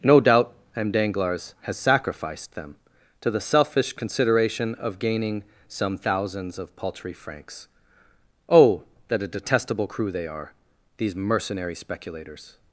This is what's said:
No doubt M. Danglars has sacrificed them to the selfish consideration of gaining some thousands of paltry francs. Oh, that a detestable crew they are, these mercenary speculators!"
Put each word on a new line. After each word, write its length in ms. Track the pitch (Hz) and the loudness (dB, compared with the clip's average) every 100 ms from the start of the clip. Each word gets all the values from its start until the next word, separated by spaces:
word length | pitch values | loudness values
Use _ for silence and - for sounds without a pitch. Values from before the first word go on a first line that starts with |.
No 160 | 127 143 | 8 6
doubt 340 | 120 117 120 - _ | 8 4 2 -8 _
M. 160 | - 107 | -6 -2
Danglars 600 | 107 107 98 90 87 - _ | 0 0 -2 -2 -4 -8 _
has 140 | - - | -10 -2
sacrificed 760 | - 135 - - 80 78 - | 2 2 0 -8 -10 -10 -14
them 220 | - 76 73 _ _ _ _ | -14 -14 -18 _ _ _ _
to 100 | 123 | -4
the 120 | 104 | -4
selfish 520 | - 151 143 139 123 | 2 2 4 0 -2
consideration 800 | - 113 - 117 113 113 - 113 | -6 -6 0 2 4 2 -2 -6
of 240 | 113 117 95 | -4 -8 -4
gaining 440 | 113 113 110 107 - _ _ | -2 -2 -2 -6 -10 _ _
some 300 | - 98 95 | -4 -4 -2
thousands 600 | 110 95 98 98 92 90 | -2 -2 -2 -6 -10 -10
of 180 | 90 | -12
paltry 380 | - 95 - 92 | -6 -8 -6 -12
francs. 540 | 85 - 76 - - - _ _ _ _ _ _ _ - | -12 -14 -16 -16 -20 -20 _ _ _ _ _ _ _ 6
Oh, 340 | 170 127 95 - _ _ | 8 8 6 -6 _ _
that 120 | 110 | -4
a 60 | 98 | -4
detestable 600 | 101 - 127 - 107 | -8 0 0 0 -4
crew 260 | 101 - 107 | -4 -4 -4
they 160 | 87 82 | -4 -6
are, 260 | 78 71 _ _ _ _ - | -8 -12 _ _ _ _ -6
these 180 | 110 | -4
mercenary 600 | 90 98 110 - 98 87 | -2 -2 -2 -2 -6 -6
speculators!" 840 | 82 - 87 - 80 78 76 - _ _ | -8 -10 -10 -10 -12 -14 -18 -20 _ _